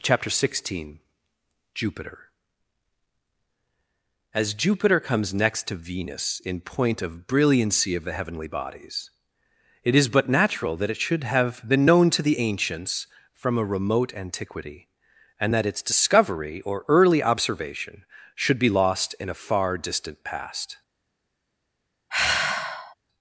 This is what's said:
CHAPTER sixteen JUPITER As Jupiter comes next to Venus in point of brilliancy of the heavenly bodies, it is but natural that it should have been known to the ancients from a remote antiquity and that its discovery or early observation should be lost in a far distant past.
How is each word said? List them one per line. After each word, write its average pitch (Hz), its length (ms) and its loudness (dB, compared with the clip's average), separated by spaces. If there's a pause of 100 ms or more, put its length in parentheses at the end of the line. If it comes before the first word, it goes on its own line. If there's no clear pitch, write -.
CHAPTER - 280 2
sixteen 78 640 -4 (760)
JUPITER - 420 -6 (2250)
As 107 220 -2
Jupiter 190 440 2
comes 107 320 -2
next 101 360 0
to 104 80 -6
Venus 85 680 -8
in 92 180 -6
point 117 420 -2
of 85 240 -10
brilliancy 127 680 2
of 85 100 -4
the 85 100 -6
heavenly 80 340 -8
bodies, 73 640 -8 (720)
it 123 100 2
is 139 160 6
but 127 180 4
natural 127 500 0
that 101 120 -2
it 110 80 -4
should 160 260 -4
have 123 440 0
been 135 180 4
known 170 280 8
to - 100 -2
the 147 160 2
ancients 95 720 -4 (260)
from 120 240 0
a 110 80 0
remote 101 480 0
antiquity 85 760 -10 (500)
and 107 160 0
that 110 140 2
its 101 160 -2
discovery 87 800 2
or 101 280 -6
early 165 360 6
observation 95 800 -2 (320)
should 131 240 0
be 123 100 4
lost 95 500 2
in 95 120 -6
a 87 100 -8
far 95 380 0
distant - 460 -8
past. - 520 -10 (2500)